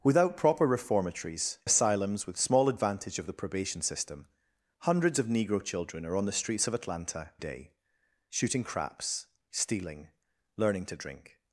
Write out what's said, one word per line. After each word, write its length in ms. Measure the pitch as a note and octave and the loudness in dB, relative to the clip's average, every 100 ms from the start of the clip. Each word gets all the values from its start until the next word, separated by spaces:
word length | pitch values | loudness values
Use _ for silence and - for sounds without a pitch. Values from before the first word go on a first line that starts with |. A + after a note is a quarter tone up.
Without 320 | C#3 D3+ F3+ | 6 6 4
proper 300 | - D3+ D#3+ | 4 4 6
reformatories 920 | D3 A#2+ - G#2 F2+ - F2 E2 - - | 2 2 2 2 2 -4 -8 -4 -6 -4
asylums, 640 | - - A2 G2+ G2 G2+ - | 2 4 4 2 0 -2 -6
with 100 | F2 | -4
small 320 | - C3 C3+ | 4 6 4
advantage 480 | A#2 G#2 G2+ - - | 2 0 -2 -6 -6
of 80 | E2 | -8
the 80 | |
probation 480 | - F2 F#2+ F#2+ F2 | -8 -4 -2 -4 -4
system, 460 | - C#2+ - D2 C#2+ _ _ _ _ _ | -4 -4 -8 -10 -14 _ _ _ _ _
hundreds 360 | - F3 E3+ C#3+ | 2 4 4 2
of 80 | A2+ | 2
Negro 360 | A#2 G#2 G#2 | 2 2 0
children 440 | - F#2 E2+ E2 E2 | 0 -4 -4 -6 -2
are 100 | F#2+ | -2
on 100 | G2+ | 0
the 60 | |
streets 360 | - - G#2+ - | -2 -2 -2 0
of 60 | A2+ | -2
Atlanta 560 | - E2+ E2+ E2 D#2 _ | -4 -6 -6 -8 -10 _
day 360 | D#2+ B1+ D2+ _ _ _ _ _ _ | -8 -8 -14 _ _ _ _ _ _
shooting 340 | - A#2+ C3 | -2 -2 -2
craps, 640 | A2+ - D2+ - - - - _ _ | -4 -4 -4 -6 -8 -8 -10 _ _
stealing, 560 | - - G#2+ F2 D2+ D#2+ _ _ _ _ - | -6 -2 -2 -4 -10 -16 _ _ _ _ 0
learning 300 | G#2+ G2 F2+ | 2 2 -4
to 100 | D2+ | -10
drink. 440 | D2+ C2+ - _ _ | -12 -14 -20 _ _